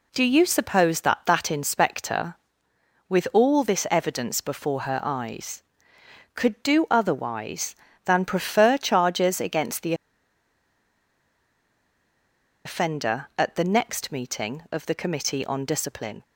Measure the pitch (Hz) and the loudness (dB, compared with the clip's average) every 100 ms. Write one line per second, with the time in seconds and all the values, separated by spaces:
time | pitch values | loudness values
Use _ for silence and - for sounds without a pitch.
0 | _ - 247 277 359 - - 196 170 165 | _ 0 4 4 4 0 2 4 4 2
1 | - - - 170 - 151 143 - 165 - | 0 0 2 0 0 -4 -4 0 0 0
2 | - - 170 - _ _ _ _ _ _ | -4 -4 -4 -10 _ _ _ _ _ _
3 | _ 185 - 202 262 294 226 190 - 170 | _ 0 4 4 6 4 2 -2 0 0
4 | 156 135 120 - - 143 151 135 139 131 | 0 -4 -4 -4 -6 -6 -4 -4 -2 -4
5 | 143 135 117 - - - _ _ _ _ | -2 -4 -6 -10 -12 -14 _ _ _ _
6 | - - _ - 240 214 - 302 320 233 | -20 -20 _ 0 0 0 2 2 4 2
7 | 202 131 120 113 107 - - - _ _ | 2 -2 -4 -6 -8 -8 -8 -10 _ _
8 | - 185 185 185 - - 220 269 - 190 | 0 0 2 -4 0 4 4 4 2 2
9 | 175 180 180 185 - 160 135 - - 165 | 2 2 0 0 -2 -2 -4 -6 -4 -6
10 | _ _ _ _ _ _ _ _ _ _ | _ _ _ _ _ _ _ _ _ _
11 | _ _ _ _ _ _ _ _ _ _ | _ _ _ _ _ _ _ _ _ _
12 | _ _ _ _ _ _ - - 170 151 | _ _ _ _ _ _ -12 -4 -2 -2
13 | 120 117 - - 156 - 175 214 - - | -2 -4 -6 -4 -2 0 0 0 0 -10
14 | - 139 123 - 110 147 - 160 - - | -8 -8 -8 -6 -6 -8 -8 -8 -6 -4
15 | 180 151 - 139 - 139 135 151 143 - | -4 -4 -4 -4 -4 -6 -4 -4 -6 -10
16 | 110 110 _ | -12 -12 _